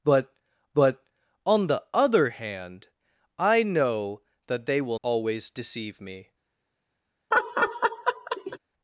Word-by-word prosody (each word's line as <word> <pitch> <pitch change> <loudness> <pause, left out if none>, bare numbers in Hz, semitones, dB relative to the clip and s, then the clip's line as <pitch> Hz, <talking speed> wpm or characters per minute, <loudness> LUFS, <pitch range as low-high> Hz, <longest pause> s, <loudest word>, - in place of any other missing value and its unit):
But 135 -2 +3 0.4
but, 135 -2 +4 0.4
on 205 0 +4
the 315 - 0
other 240 - +5
hand, 95 -5 -11 0.5
I 220 +6 +5
know 110 - -1 0.3
that 120 -2 -4
they 140 0 +2
will 115 -4 -4
always 110 -2 -2
deceive 115 -4 -4
me. 95 -1 -15
120 Hz, 95 wpm, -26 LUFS, 110-150 Hz, 0.5 s, other